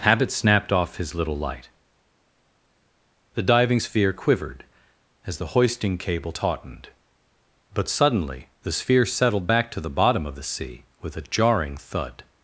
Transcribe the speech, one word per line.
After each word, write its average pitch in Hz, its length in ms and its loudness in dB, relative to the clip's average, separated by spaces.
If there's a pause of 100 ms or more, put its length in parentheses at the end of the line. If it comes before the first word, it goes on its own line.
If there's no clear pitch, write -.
Habit 110 300 2
snapped 104 400 2
off 90 260 0
his 80 160 -6
little 78 240 -2
light. 67 320 -8 (1700)
The 113 80 -2
diving 120 360 4
sphere 101 360 0
quivered, 78 500 -2 (600)
as 90 100 -6
the 80 120 -8
hoisting 117 500 0
cable 85 340 -4
tautened. 76 600 -6 (840)
But 98 160 -2
suddenly 87 600 0 (120)
the - 100 -6
sphere 127 360 2
settled 104 420 0
back 117 240 2
to - 80 -8
the 78 100 -6
bottom 90 380 2
of 71 80 -8
the 73 80 -12
sea - 440 -10 (140)
with 82 140 -8
a 85 60 -6
jarring 87 560 0
thud. - 480 -8 (180)